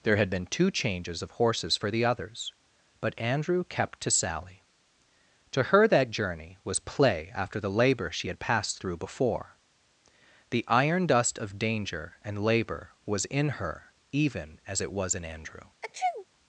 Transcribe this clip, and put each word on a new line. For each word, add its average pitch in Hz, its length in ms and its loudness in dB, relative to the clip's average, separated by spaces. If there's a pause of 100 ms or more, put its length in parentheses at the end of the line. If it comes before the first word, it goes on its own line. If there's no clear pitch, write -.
There 107 120 4
had 101 140 4
been 90 180 -2
two 185 240 2
changes 90 500 -4
of - 100 -10
horses 113 460 0
for 104 140 -2
the 113 140 0
others, 113 460 -4 (500)
but 110 180 -2
Andrew 151 440 0
kept - 380 -4
to 120 100 -2
Sally. 92 520 -2 (880)
To 131 120 0
her 208 240 8
that 135 240 4
journey 90 520 -4
was 95 160 -2
play 95 560 2
after 104 240 -4
the 101 100 -2
labor 110 420 4
she - 180 -6
had - 120 -6
passed - 400 -2
through 90 160 -4
before; 92 600 -2 (920)
the 120 180 0
iron 156 360 4
dust 123 320 2
of 101 200 -8
danger 98 560 -4 (100)
and 104 180 -6
labor 110 500 0 (140)
was 101 200 -2
in 143 240 0 (100)
her - 320 -6 (220)
even 104 520 -2
as 98 140 -4
it 87 140 -4
was 92 220 0
in 85 100 -6
Andrew. 80 400 -12 (840)